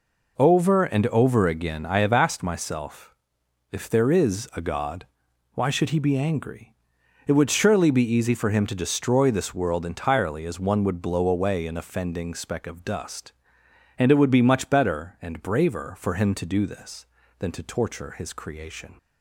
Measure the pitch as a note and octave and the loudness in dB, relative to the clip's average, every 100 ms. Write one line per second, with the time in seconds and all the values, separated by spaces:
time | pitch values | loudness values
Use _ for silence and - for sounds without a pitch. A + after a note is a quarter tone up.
0 | _ _ _ - D3 F3+ F3 F#3+ F#3 G#2 | _ _ _ 2 4 6 4 2 2 0
1 | G#2 A2+ C3 B2 F2 D#2+ E2 D#2 E2 G2 | 2 4 4 4 2 0 -4 -6 -2 0
2 | G#2 A#2+ D#3+ - F2+ E2 - D#2+ D2 - | 4 2 2 -2 -6 -6 -6 -8 -8 -14
3 | - _ _ _ _ _ _ G#2 - A2+ | -20 _ _ _ _ _ _ -12 -2 0
4 | A#2+ F3+ C3+ F#2+ - - E2+ D2 D2 E2+ | 4 4 2 0 -8 -8 -6 -6 -6 -10
5 | - _ _ _ _ - B2+ - C#3+ D#3 | -16 _ _ _ _ -4 -4 -2 -2 0
6 | C#3+ C3+ D3+ D3 - - - _ _ _ | 0 0 -2 -4 -6 -16 -20 _ _ _
7 | _ _ - C#3+ C#3+ - G3+ G#3+ E3 B2+ | _ _ 2 4 4 4 4 6 6 4
8 | A#2+ A#2 A#2 A#2+ G#2+ G#2+ G2+ F#2+ E2+ - | 2 2 2 0 2 2 0 -2 -4 -4
9 | - B2+ C3+ G2+ - F2+ F2 E2+ E2+ E2 | 0 2 4 0 -4 -4 -2 -2 -4 -4
10 | - C3+ F2 D2+ E2 E2+ F#2+ G#2 G2 F2+ | 0 0 0 -6 -10 -4 0 2 0 -2
11 | F2 F2 F2+ F2+ G2 F#2 E2 E2 - F#2+ | -2 0 0 0 0 -2 -4 -8 -8 -6
12 | F2+ E2+ E2+ E2 - E2 E2+ E2+ F2 F#2+ | -6 -6 -8 -10 -10 -10 -10 -10 -8 -8
13 | - - - _ _ _ _ _ _ - | -8 -14 -16 _ _ _ _ _ _ 0
14 | B2+ D3 C#3 B2+ A#2+ C3 - C#3 A#2 D2+ | 4 6 6 6 4 2 2 2 2 -2
15 | F2 _ E2+ D#2+ F2+ A2+ E3+ F2+ C#2+ - | -10 _ -12 -10 -4 0 0 -2 -12 -8
16 | G2+ F2+ G#2 G2+ E2+ F#2+ G2+ F2 - - | -6 0 0 0 -2 -2 -2 -6 -16 -20
17 | _ _ _ _ F2+ - - - A2 - | _ _ _ _ -8 -8 -8 -4 -4 -6
18 | C#2 - E2+ - - D#2 D#2+ - E2 E2 | -16 -12 -12 -12 -14 -14 -14 -16 -18 -20
19 | _ _ | _ _